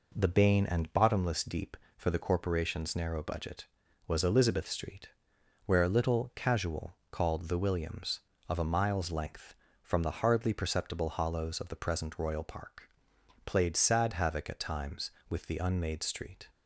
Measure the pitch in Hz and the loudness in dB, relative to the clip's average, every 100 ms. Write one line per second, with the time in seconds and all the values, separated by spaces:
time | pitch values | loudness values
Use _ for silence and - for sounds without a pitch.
0 | _ - 92 104 101 101 98 87 80 87 | _ 0 2 6 6 6 4 0 0 4
1 | 110 107 87 80 - 85 82 - _ _ | 4 4 0 -2 -4 -6 -6 -14 _ _
2 | 90 82 - 90 90 85 82 82 78 87 | -2 -2 0 0 2 0 0 -4 -4 -2
3 | 82 80 78 - - - - _ _ _ | -2 -4 -4 -8 -10 -12 -18 _ _ _
4 | - 82 90 113 120 92 - - - - | -2 2 4 4 4 2 -4 -10 -10 -14
5 | - _ _ _ _ _ - 92 87 110 | -20 _ _ _ _ _ 2 4 6 4
6 | 123 117 120 - 135 117 92 78 80 _ | 2 0 -2 -4 0 0 0 -4 -8 _
7 | _ - 85 80 82 90 98 92 80 - | _ 0 0 0 0 0 2 0 -4 -8
8 | - - _ _ - 85 80 85 101 98 | -6 -8 _ _ -4 -2 2 2 2 0
9 | 85 80 78 - - - _ _ - 87 | -2 -4 -4 -10 -20 -20 _ _ -2 0
10 | 78 - 117 117 117 104 92 92 - 85 | 0 2 2 4 2 -2 -2 -2 -4 -4
11 | 80 - 82 82 80 80 - - - 82 | -2 0 -2 0 -4 -6 -8 -6 -2 -2
12 | 78 - 80 78 78 - - - - _ | -4 -4 -2 -2 -6 -12 -14 -20 -20 _
13 | _ _ _ _ - 98 87 82 - 117 | _ _ _ _ 0 2 2 2 2 4
14 | 117 85 82 76 - - - 76 71 80 | 2 2 0 0 -6 -10 -6 -4 -4 -8
15 | - - _ 85 - 78 90 92 82 78 | -12 -12 _ -6 -4 -2 0 0 0 -2
16 | - - - 92 - _ | -6 -6 -10 -12 -20 _